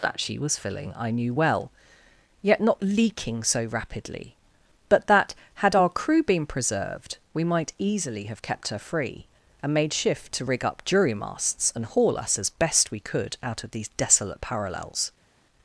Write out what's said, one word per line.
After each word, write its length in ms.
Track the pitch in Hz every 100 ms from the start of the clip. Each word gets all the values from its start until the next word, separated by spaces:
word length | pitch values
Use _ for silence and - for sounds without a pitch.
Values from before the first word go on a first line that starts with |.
That 180 | - -
she 180 | - 110
was 200 | 147 -
filling 360 | 101 98 98 -
I 120 | 117
knew 240 | 117 120
well, 380 | 123 156 104 - _ _ _ _ _ _ _
yet 200 | 202 208
not 200 | 220 -
leaking 600 | 196 208 226 - - 113
so 220 | 113 123 113
rapidly 680 | 113 - 110 - 82 - _ _ _ _ _ _
but 180 | 196 -
that, 300 | 202 - - - -
had 200 | 202 190
our 140 | 180
crew 340 | - - 320
been 220 | 311 180 147
preserved, 720 | 135 120 101 92 - - - _
we 120 | 156
might 300 | 170 170 156 -
easily 460 | 202 208 160 107
have 180 | 101 107
kept 280 | - - -
her 100 | 107
free, 480 | - 165 123 - - _ _ _
and 100 | 143
made 220 | 151 151
shift 380 | - 220 156 -
to 120 | -
rig 220 | 127 127
up 180 | 123 - -
jury 280 | 196 165
masts 600 | 104 104 95 - - - -
and 80 |
haul 340 | 113 - 220 -
us 200 | - -
as 120 | 98
best 400 | _ 160 - -
we 100 | 107
could 360 | - 143 104 -
out 200 | 127 113
of 80 | 110
these 180 | 113 107 -
desolate 440 | 127 - 101 -
parallels. 680 | - 117 101 82 82 - - _ _ _ _ _